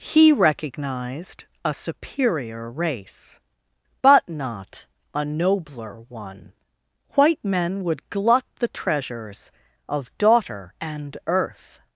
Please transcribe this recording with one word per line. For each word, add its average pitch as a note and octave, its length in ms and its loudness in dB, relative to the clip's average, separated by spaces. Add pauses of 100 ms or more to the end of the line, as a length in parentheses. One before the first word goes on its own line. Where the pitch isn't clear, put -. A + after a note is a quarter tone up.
He D#4 280 8
recognized C#3+ 1120 -2 (180)
a D3 120 0
superior B2 960 -4
race, C3+ 680 -6 (640)
but C#4 280 6
not B2 560 -8 (280)
a D3 120 0
nobler D3 840 -2
one. F#2+ 460 -12 (600)
White D4+ 280 4
men F#3+ 400 -2
would E3 280 -2
glut A3+ 340 2 (140)
the A#3+ 80 0
treasures A#2+ 840 -6 (400)
of C#3+ 300 -6
daughter G3+ 600 2
and D3+ 460 -8
earth. - 560 -4 (140)